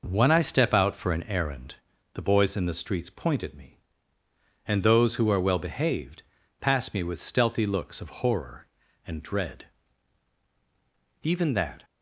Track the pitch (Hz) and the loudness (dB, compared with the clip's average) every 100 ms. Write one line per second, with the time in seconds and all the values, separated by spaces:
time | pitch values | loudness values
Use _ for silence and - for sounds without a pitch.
0 | - 95 131 165 156 - 120 104 98 - | -2 2 4 4 2 2 4 4 2 0
1 | 92 82 87 95 78 65 65 - _ _ | -2 -2 -2 -2 -2 -6 -12 -18 _ _
2 | _ - 85 101 98 101 87 82 - 92 | _ -6 2 4 4 0 -2 -4 -4 -6
3 | - - 170 139 73 71 69 _ _ _ | -6 -6 -4 -2 -6 -12 -20 _ _ _
4 | _ _ _ _ _ _ - 104 107 113 | _ _ _ _ _ _ -2 2 6 6
5 | 120 113 110 98 92 90 80 - 160 101 | 4 2 2 2 2 0 -2 -2 -2 -2
6 | 67 - _ _ _ _ - 135 - 98 | -6 -18 _ _ _ _ 0 0 -2 -4
7 | 87 85 - - 117 113 104 98 71 - | -4 -4 -2 2 2 0 0 -2 -4 -12
8 | 87 - 123 101 67 - - _ _ _ | -12 -4 -2 -2 -4 -16 -20 _ _ _
9 | - 80 - 101 85 - - _ _ _ | -10 -10 -4 -4 -4 -10 -20 _ _ _
10 | _ _ _ _ _ _ _ _ _ _ | _ _ _ _ _ _ _ _ _ _
11 | _ _ 156 175 165 110 82 - _ _ | _ _ -4 0 0 0 -2 -8 _ _